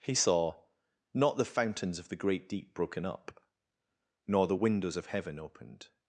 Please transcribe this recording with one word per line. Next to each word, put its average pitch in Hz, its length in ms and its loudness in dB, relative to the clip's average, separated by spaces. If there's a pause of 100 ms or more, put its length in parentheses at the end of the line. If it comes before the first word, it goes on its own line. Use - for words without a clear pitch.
He 135 120 -2
saw 85 400 4 (580)
not 139 240 4
"the 127 80 2
fountains 101 540 -2
of 87 100 -14
the 101 60 -6
great 95 340 0
deep 98 240 -8
broken 95 320 -4
up," - 340 -8 (840)
nor 98 220 4
"the 95 80 2
windows 95 420 2
of 85 120 -6
heaven 90 300 -4
opened." 60 520 -16 (180)